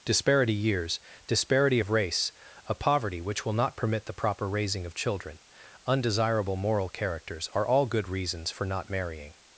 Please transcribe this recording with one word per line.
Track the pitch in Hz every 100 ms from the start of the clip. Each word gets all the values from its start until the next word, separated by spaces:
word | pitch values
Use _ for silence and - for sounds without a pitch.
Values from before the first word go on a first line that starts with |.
Disparity | - 110 - 139 120
years, | 104 110 95 82 - - - -
disparity | 113 - 135 139 123
of | 98
race, | 110 92 - - - - - -
a |
poverty | 107 143 143 110 87
which | 87 104
will | 117
not | 107 127 -
permit | 110 110 -
the |
proper | - 107 101 98
raising | 104 104 101 87
of |
children, | - 123 98 - 76 - - - - -
undesirable | 135 120 104 113 110 98
moral | 95 101 107 95
characters | - 101 80 - 80 -
are | 98 107
all | 135 131
good | 110 95
reasons | 95 92 85 82
for | -
not | 95 95 -
marrying. | 95 87 78 73 - -